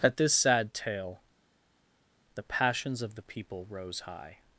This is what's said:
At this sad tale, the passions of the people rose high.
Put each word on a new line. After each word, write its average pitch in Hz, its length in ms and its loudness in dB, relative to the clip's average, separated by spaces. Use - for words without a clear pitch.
At 127 140 4
this 156 160 4
sad 117 420 4
tale, 95 500 -6
the 104 60 -8
passions 123 600 0
of 107 140 -8
the 110 60 -14
people 95 460 -10
rose 92 320 -8
high. 85 380 -14